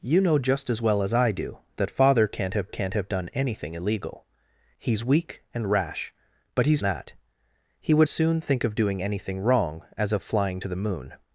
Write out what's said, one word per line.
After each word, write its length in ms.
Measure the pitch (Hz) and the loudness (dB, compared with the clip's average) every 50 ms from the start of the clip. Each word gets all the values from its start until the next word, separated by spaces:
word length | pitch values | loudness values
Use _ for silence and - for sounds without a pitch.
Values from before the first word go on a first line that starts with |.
'You 180 | - 123 151 185 | 0 2 2 2
know 200 | 196 175 156 147 | 4 4 2 2
just 300 | 123 131 131 139 - - | 2 2 0 0 0 -2
as 100 | 117 107 | -2 0
well 220 | 113 110 104 101 98 | 2 2 2 2 2
as 100 | 98 113 | 2 2
I 180 | 123 127 117 | 2 2 2
do 280 | 98 90 76 65 - - _ _ _ | 0 -2 -6 -6 -8 -14 _ _ _
that 140 | - 101 - | -2 -2 -2
father 360 | - - 135 139 135 123 110 | 2 2 4 4 6 4 2
can't 280 | 101 - - 101 92 - | 2 0 -4 -4 -2 -2
have 160 | 107 92 | -2 -4
can't 280 | - - - 101 92 - | -4 -6 -6 -4 -2 -2
have 160 | 107 98 _ | -4 -2 _
done 180 | 101 92 87 87 - | -4 -4 -4 -4 -4
anything 400 | 123 139 131 107 - - 80 82 | -4 -2 -2 -4 -6 -8 -8 -8
illegal. 500 | 85 87 101 113 101 - - - - _ _ _ _ _ _ _ _ _ _ _ _ | -4 -2 -2 -2 -2 -4 -8 -10 -12 _ _ _ _ _ _ _ _ _ _ _ _
He's 260 | - 127 113 107 113 | -2 -2 -2 0 2
weak 380 | 123 139 160 - - - - _ _ | 2 2 2 0 -4 -18 -20 _ _
and 180 | _ 120 113 98 | _ -6 0 2
rash, 440 | 104 98 87 78 - - - - _ _ _ _ _ _ _ _ _ | 2 2 0 -2 -6 -10 -10 -12 _ _ _ _ _ _ _ _ _
but 100 | - 117 | 0 2
he's 180 | 143 156 143 101 | 2 2 2 2
that. 300 | 98 87 65 - - - - _ _ _ _ _ _ _ _ _ _ _ _ | 0 -2 -2 -8 -16 -20 -20 _ _ _ _ _ _ _ _ _ _ _ _
He 120 | - - 156 | 0 2 4
would 160 | 151 160 151 | 4 4 4
soon 320 | - - 160 165 165 165 | 4 0 2 2 0 -2
think 240 | - - 143 120 - | 0 0 0 0 0
of 100 | 113 107 | -2 0
doing 280 | - 110 101 98 95 | 0 0 0 0 -2
anything 380 | 87 104 104 98 - - 95 95 | -2 -2 -4 -4 -4 -6 -6 -2
wrong 420 | 95 117 127 117 90 78 78 80 - - - - | 0 2 2 2 2 0 -4 -8 -14 -14 -6 -4
as 160 | 107 98 107 | -2 0 0
of 80 | 98 | -2
flying 400 | - - - 107 101 98 92 92 | -2 -2 0 0 0 0 -2 -4
to 80 | - 95 | -6 -6
the 80 | 90 | -4
moon. 380 | 90 101 107 95 73 64 67 - - _ _ | -4 -2 -4 -4 -4 -8 -12 -16 -18 _ _